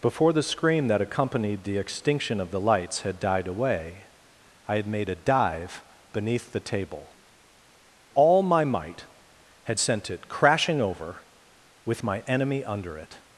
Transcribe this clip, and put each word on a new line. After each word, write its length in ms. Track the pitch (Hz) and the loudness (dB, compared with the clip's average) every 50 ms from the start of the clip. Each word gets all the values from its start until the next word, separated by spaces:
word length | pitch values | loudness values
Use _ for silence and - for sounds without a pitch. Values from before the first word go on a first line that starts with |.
Before 320 | - 120 - - 156 165 160 | 0 0 2 4 4 4 4
the 80 | 156 | 4
scream 460 | 143 - - - - 160 160 160 139 | 0 0 -4 0 2 2 2 2 2
that 140 | 117 107 101 | 2 2 2
accompanied 600 | 101 - - - 139 127 - 123 107 104 104 98 92 | 0 0 0 -2 -2 0 0 -2 -2 -2 -4 -4 -4
the 140 | 101 98 | -4 -4
extinction 640 | 101 95 - - - - 147 147 143 - - 120 101 | -4 -4 -4 -10 -2 0 0 0 0 -2 -4 -4 -4
of 100 | 92 85 | -4 -4
the 100 | 95 95 | -4 0
lights 420 | 95 110 110 95 87 - - - | 2 4 4 2 2 -4 -8 -6
had 180 | - 101 92 90 | -6 -6 -4 -2
died 280 | - 98 95 95 90 | -2 0 0 0 -2
away, 580 | 92 90 101 127 135 110 82 80 85 90 98 - - - _ _ _ _ _ _ - _ _ _ | -4 -4 -4 -2 -2 -2 -4 -4 -10 -14 -16 -20 -20 -20 _ _ _ _ _ _ -20 _ _ _
I 80 | - 107 | -2 -2
had 120 | 107 101 | -2 -2
made 220 | 104 107 104 104 95 | -2 -4 -4 -2 -4
a 60 | 92 | -6
dive 680 | - - 135 135 135 117 90 80 82 87 - - - - - - - _ _ | -2 0 2 2 4 2 0 -2 -6 -10 -12 -14 -16 -18 -20 -20 -20 _ _
beneath 400 | - 107 104 110 120 120 - - | -6 -4 -2 -2 -2 -2 -4 -6
the 80 | - 104 | -8 -8
table, 540 | - - 120 101 95 78 - 73 - - - - _ _ _ _ _ _ _ _ _ _ _ _ _ _ _ _ _ _ - | -6 -4 -6 -6 -6 -6 -10 -14 -14 -18 -20 -20 _ _ _ _ _ _ _ _ _ _ _ _ _ _ _ _ _ _ 4
all 280 | 139 147 160 180 190 | 6 6 8 6 4
my 200 | 196 185 170 165 | 4 4 4 4
might, 440 | 151 139 117 87 78 82 87 - - - - - _ _ _ _ _ _ - - _ | 4 2 0 -2 -4 -8 -14 -16 -18 -20 -20 -20 _ _ _ _ _ _ -20 -14 _
had 160 | - 113 - | -4 -2 -2
sent 320 | - - 120 104 - - | 0 0 -2 -2 -2 -8
it 180 | 117 - - - | -10 -10 -10 -12
crashing 540 | - - 160 143 156 165 - - 160 143 117 | 0 6 6 6 6 6 2 0 2 2 0
over 400 | 95 87 - - 80 90 - - _ _ _ _ _ _ _ _ _ _ _ _ | 0 -2 -4 -8 -10 -12 -14 -18 _ _ _ _ _ _ _ _ _ _ _ _
with 180 | 113 117 - - | -4 -4 -2 -2
my 200 | 107 95 107 - | -4 -4 -4 -2
enemy 360 | - 131 131 135 139 139 135 - | -2 0 0 0 0 -2 -4 -4
under 320 | - 104 101 92 87 78 78 | -6 -6 -6 -6 -8 -10 -12
it. 200 | 85 - - - - - - | -14 -16 -20 -20 -20 -20 -20